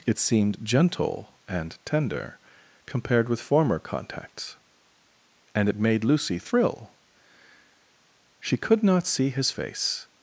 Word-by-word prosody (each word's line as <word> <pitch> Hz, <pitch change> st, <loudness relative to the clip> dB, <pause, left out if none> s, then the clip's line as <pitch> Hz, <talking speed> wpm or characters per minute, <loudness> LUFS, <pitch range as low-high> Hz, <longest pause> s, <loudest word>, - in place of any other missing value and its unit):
It -, -, +1 dB
seemed 105 Hz, -1 st, +2 dB
gentle 130 Hz, +11 st, 0 dB
and 80 Hz, -3 st, -6 dB
tender 150 Hz, -2 st, -3 dB, 0.5 s
compared 120 Hz, -1 st, +1 dB
with 120 Hz, 0 st, -1 dB
former 145 Hz, -, +3 dB
contacts, -, -, -9 dB, 1.0 s
and 105 Hz, -1 st, +2 dB
it 105 Hz, -, +1 dB
made 110 Hz, +1 st, +2 dB
Lucy 140 Hz, -, +2 dB
thrill. 240 Hz, -, -1 dB, 1.4 s
She -, -, 0 dB
could 225 Hz, -1 st, +2 dB
not 185 Hz, -3 st, +4 dB
see 135 Hz, -6 st, +1 dB
his 135 Hz, 0 st, +1 dB
face. -, -, -2 dB
120 Hz, 115 wpm, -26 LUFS, 105-155 Hz, 1.4 s, not